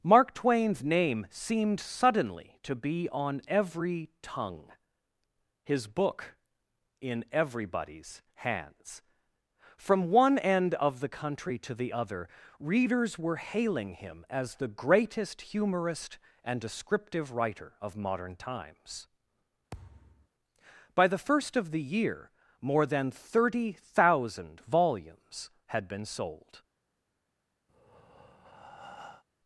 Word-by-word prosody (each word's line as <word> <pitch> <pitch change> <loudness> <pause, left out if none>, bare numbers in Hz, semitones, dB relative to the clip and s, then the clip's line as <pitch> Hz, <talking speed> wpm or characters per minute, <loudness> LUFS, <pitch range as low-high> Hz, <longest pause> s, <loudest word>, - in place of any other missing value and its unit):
Mark 235 - +9
Twain's 225 - +2
name 150 - +2
seemed 215 -3 -1
suddenly 195 - +1
to 140 - -4
be 150 +7 -3
on 140 -1 -3
every 170 -4 -1
tongue 85 -9 -8 0.9
his 140 -5 -1
book 105 0 -2 0.6
in 120 -3 -5
everybody's 110 - -3
hands. - - -6 0.7
From 190 -3 +3
one 265 +6 +8
end 185 -2 +3
of 140 -3 +1
the 140 +1 -4
country 145 -5 -6
to 130 - -9
the 125 +1 -5
other, 105 -7 -5 0.3
readers 235 +4 +2
were 165 0 -2
hailing 200 - -2
him 85 -4 -15
as 130 -4 -4
the 135 -3 -4
greatest 195 - +2
humorist 180 -6 -3 0.3
and 120 0 -3
descriptive 165 - -4
writer 115 -4 -3
of 105 +1 -9
modern 95 -3 -5
times. 125 +2 -11 1.8
By 185 +1 +8
the 195 +1 -1
first 285 +3 +1
of 195 -11 0
the 160 0 -2
year 200 +9 -2 0.3
more 145 +4 +3
than 140 -2 0
thirty 230 - +1
thousand 115 - +2
volumes 155 - 0 0.2
had 110 -4 -3
been 100 +2 -8
sold. 105 - -9
150 Hz, 105 wpm, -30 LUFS, -, 1.8 s, Mark